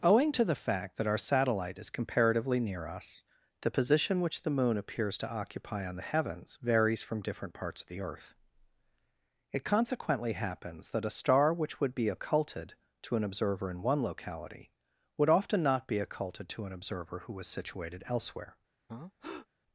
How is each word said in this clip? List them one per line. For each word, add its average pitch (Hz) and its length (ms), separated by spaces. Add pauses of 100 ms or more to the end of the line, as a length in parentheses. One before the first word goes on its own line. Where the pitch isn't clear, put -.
Owing 233 280
to 247 140
the 170 100
fact 98 420
that 110 80
our 107 120
satellite 107 600
is 98 140
comparatively 120 680
near 95 280
us, - 340 (400)
the - 80
position 156 520
which 175 200
the - 80
moon 131 260
appears 104 440
to 113 120
occupy 101 540
on 90 100
the - 160
heavens 131 520
varies 113 400
from 110 180
different 95 320
parts - 300
of - 40
the 90 140
earth, - 320 (1160)
it - 120
consequently 147 680
happens 90 560
that 107 160
a 107 60
star 143 420
which 170 260
would 131 140
be 113 160
occulted 98 640 (300)
to - 120
an 110 80
observer 98 460
in 90 140
one 139 180
locality, 90 720 (460)
would 147 120
often 180 320
not 135 260
be 104 120
occulted 101 480
to - 180
an 95 80
observer 90 460
who - 140
was 95 140
situated 90 600
elsewhere. - 500 (1160)